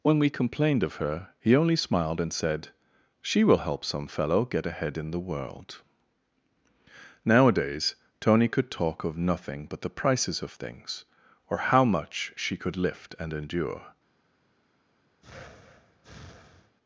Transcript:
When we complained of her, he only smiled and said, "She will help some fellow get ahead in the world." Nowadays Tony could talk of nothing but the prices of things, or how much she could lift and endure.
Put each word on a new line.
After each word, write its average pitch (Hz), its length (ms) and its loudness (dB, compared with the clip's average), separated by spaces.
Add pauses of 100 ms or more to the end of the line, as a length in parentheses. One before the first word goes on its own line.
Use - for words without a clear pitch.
When 151 140 6
we 147 140 4
complained 143 500 0
of 80 140 -2
her, 80 340 -4 (100)
he 113 160 6
only 165 200 4
smiled 82 460 0
and 82 120 -2
said, 80 380 -4 (500)
"She - 240 2
will 90 240 6
help 71 160 -6
some 71 240 -6
fellow 82 380 0
get 82 200 -2
ahead 78 300 -6
in 78 140 -6
the 87 160 -6
world." 67 560 -10 (1400)
Nowadays 92 720 4 (220)
Tony 113 300 4
could 131 220 -2
talk 80 340 -4
of 80 140 -4
nothing 85 480 -4
but - 160 -12
the - 140 -8
prices 127 460 -2
of 80 100 -12
things, - 520 -12 (460)
or - 180 -2
how 131 160 6
much 87 520 -2
she - 200 -6
could 87 220 -6
lift - 400 -4
and 80 160 -6
endure. 76 600 -6 (3000)